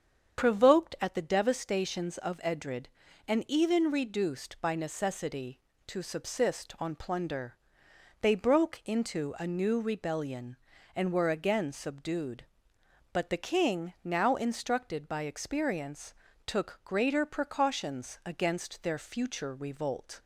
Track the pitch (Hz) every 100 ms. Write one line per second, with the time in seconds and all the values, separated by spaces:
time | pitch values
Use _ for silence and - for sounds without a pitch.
0 | _ _ _ - 247 202 254 311 - -
1 | 190 - 160 190 214 247 - 196 190 185
2 | 175 - 175 175 165 160 143 123 127 _
3 | - - - 220 - 294 330 349 320 285
4 | 247 202 185 131 - - 165 160 156 -
5 | - - 160 139 127 131 _ _ - 196
6 | 165 165 - - 233 - - - 165 156
7 | - 180 170 139 123 _ _ _ _ -
8 | - _ 214 208 233 294 320 - - 226
9 | 226 170 143 - 175 175 196 233 220 220
10 | 165 160 147 123 120 123 _ - - -
11 | 185 175 170 156 196 220 151 143 156 139
12 | - 170 143 120 - _ _ _ _ _
13 | _ 175 170 175 - 359 320 175 170 -
14 | 175 170 214 269 233 226 - 247 - 156
15 | 151 156 151 - - 285 302 175 143 147
16 | - - - _ - 208 - - - 196
17 | 254 294 294 - 277 - 277 262 156 131
18 | 120 - - 160 170 175 - - 180 151
19 | - 240 247 - 139 135 143 139 147 123
20 | - -